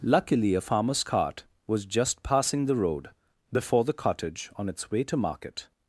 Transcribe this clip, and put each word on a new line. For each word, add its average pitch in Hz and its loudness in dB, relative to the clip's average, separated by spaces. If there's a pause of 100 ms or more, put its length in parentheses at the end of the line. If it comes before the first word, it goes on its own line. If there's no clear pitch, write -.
Luckily 117 4
a 92 2
farmer's 117 0
cart 82 -2 (240)
was 107 0
just 113 -2
passing 139 0
the 135 2
road 82 0 (420)
before 120 2
the 135 0
cottage 87 -4
on 98 -4
its - -10
way 110 0
to 143 -2
market. - -6 (180)